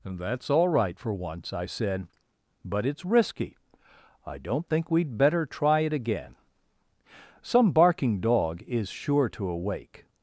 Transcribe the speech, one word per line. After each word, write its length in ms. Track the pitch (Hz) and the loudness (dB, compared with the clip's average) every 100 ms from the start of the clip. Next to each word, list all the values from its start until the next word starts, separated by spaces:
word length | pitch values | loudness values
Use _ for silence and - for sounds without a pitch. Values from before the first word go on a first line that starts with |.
"That's 460 | 98 92 90 127 - | -8 -6 -4 -6 0
all 180 | 147 180 | 2 4
right 300 | 151 98 | 2 2
for 180 | 85 117 | -2 -6
once," 400 | 98 87 85 - | -4 -6 -8 -8
I 120 | 90 | -6
said, 420 | 90 - 104 95 92 _ _ _ _ _ | -6 -2 -2 -2 -6 _ _ _ _ _
"but 240 | 90 101 117 | -6 -2 -2
it's 180 | 147 | -4
risky; 520 | 175 233 - - 107 _ _ _ _ - _ _ | 2 2 2 -4 -8 _ _ _ _ -20 _ _
I 140 | - 73 | -12 -10
don't 300 | 76 127 175 | -4 -4 0
think 240 | 156 160 | -2 0
we'd 240 | 165 160 107 | -2 -2 2
better 280 | 143 170 | 2 2
try 360 | 156 - 147 156 | -4 -2 2 2
it 120 | 156 | 0
again. 440 | 147 117 92 - - _ _ _ _ _ _ _ - - _ | -2 -2 -4 -4 -20 _ _ _ _ _ _ _ -20 -20 _
Some 300 | - 240 220 | 2 4 6
barking 480 | 127 175 - 131 101 | 6 4 4 0 0
dog 420 | 113 117 82 85 | 2 2 2 -4
is 260 | - 120 101 | -4 -4 -4
sure 400 | - - 143 123 | -8 0 2 2
to 180 | - 95 | -2 -4
awake." 560 | 87 92 85 69 - _ _ | -2 -2 -4 -8 -20 _ _